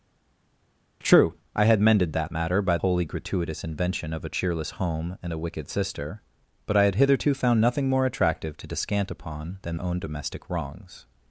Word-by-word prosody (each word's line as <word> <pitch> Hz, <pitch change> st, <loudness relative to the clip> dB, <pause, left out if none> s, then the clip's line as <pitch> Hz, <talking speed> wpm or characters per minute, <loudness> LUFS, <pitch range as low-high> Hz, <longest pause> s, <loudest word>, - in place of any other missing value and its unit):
True, -, -, +7 dB, 0.2 s
I 105 Hz, -, +4 dB
had 110 Hz, -1 st, +6 dB
mended 105 Hz, -6 st, +4 dB
that 80 Hz, +1 st, -2 dB
matter 85 Hz, +4 st, 0 dB
by 90 Hz, -3 st, +2 dB
wholly 90 Hz, -2 st, +1 dB
gratuitous 85 Hz, +1 st, -4 dB
invention 85 Hz, 0 st, -3 dB
of 80 Hz, -, -6 dB
a -, -, -5 dB
cheerless 85 Hz, -4 st, -2 dB
home 85 Hz, 0 st, -4 dB
and 85 Hz, -1 st, -6 dB
a 80 Hz, -, -4 dB
wicked 80 Hz, -3 st, -6 dB
sister, 95 Hz, -1 st, -4 dB, 0.5 s
but 105 Hz, -, 0 dB
I 100 Hz, -, +7 dB
had 100 Hz, -1 st, +3 dB
hitherto 140 Hz, +4 st, +4 dB
found 125 Hz, -4 st, +2 dB
nothing 130 Hz, +4 st, +2 dB
more 130 Hz, 0 st, +3 dB
attractive 80 Hz, -, 0 dB
to -, -, -11 dB
descant 100 Hz, -1 st, -2 dB
upon 80 Hz, +2 st, -8 dB
than 85 Hz, 0 st, -4 dB
own 90 Hz, 0 st, -2 dB
domestic 75 Hz, -4 st, -7 dB
wrongs. -, -, -7 dB
90 Hz, 175 wpm, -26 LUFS, 80-105 Hz, 0.5 s, True